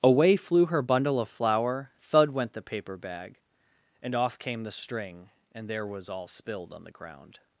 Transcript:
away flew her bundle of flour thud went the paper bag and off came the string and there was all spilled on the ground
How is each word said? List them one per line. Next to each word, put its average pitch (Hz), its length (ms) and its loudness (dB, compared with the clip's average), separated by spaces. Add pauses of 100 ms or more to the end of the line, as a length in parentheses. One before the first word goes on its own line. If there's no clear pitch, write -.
away 147 320 8
flew 175 300 4
her 160 160 0
bundle 131 380 2
of 110 100 -4
flour 120 600 0 (100)
thud 156 300 4
went 131 220 -4
the 110 80 -10
paper 98 360 -10
bag 90 380 -12 (640)
and 123 140 -6
off 123 240 -2
came 117 240 -8
the 110 80 -8
string 95 580 -10 (240)
and 110 160 -12
there 110 160 -4
was 101 240 -10
all 92 180 -8
spilled 90 460 -10
on 85 100 -16
the 85 80 -18
ground 80 480 -18 (200)